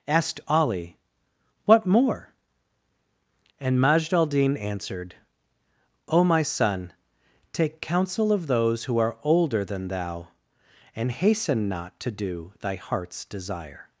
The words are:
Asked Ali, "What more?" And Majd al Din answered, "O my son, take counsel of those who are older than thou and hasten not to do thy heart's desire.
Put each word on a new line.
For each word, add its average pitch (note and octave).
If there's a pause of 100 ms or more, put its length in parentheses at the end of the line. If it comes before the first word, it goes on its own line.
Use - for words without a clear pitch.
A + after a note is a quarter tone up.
Asked D#3+
Ali, A2 (680)
"What G#3+
more?" F#3 (1300)
And C3
Majd D#3
al E3
Din C#3
answered, G2+ (920)
"O E3+
my E3
son, G2 (600)
take -
counsel F#3
of F#3
those A#2
who A#2+
are A2+
older D3+
than F#2+
thou F2 (680)
and A#2+
hasten C#3+
not F2
to B2
do F#2 (100)
thy G2
heart's -
desire. F2+ (100)